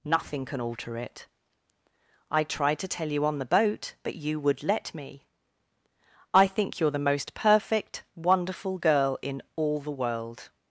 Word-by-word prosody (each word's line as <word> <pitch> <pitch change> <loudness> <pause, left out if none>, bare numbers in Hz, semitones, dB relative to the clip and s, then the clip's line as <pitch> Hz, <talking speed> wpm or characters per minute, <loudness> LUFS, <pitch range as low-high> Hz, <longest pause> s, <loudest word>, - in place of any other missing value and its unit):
Nothing 150 -3 -1
can 135 -1 -5
alter 120 0 -6
it. 120 - -9 1.0
I 155 0 +3
tried 150 -1 0
to 190 - -4
tell 160 -4 -3
you 145 0 +1
on 150 -1 0
the 135 - -3
boat, 210 - +2
but - - -5
you 155 -1 -3
would 145 -1 0
let 205 -3 -1
me. 140 -2 -11 1.1
I 195 +1 +9
think 195 +1 -3
you're 155 -3 +3
the 145 - -2
most 145 0 0
perfect, 215 0 +2
wonderful 185 +2 +1
girl 140 -6 +3
in 135 -1 -5 0.2
all 150 -1 0
the 150 +1 -6
world. 120 -3 -5
150 Hz, 165 wpm, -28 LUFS, 140-180 Hz, 1.1 s, I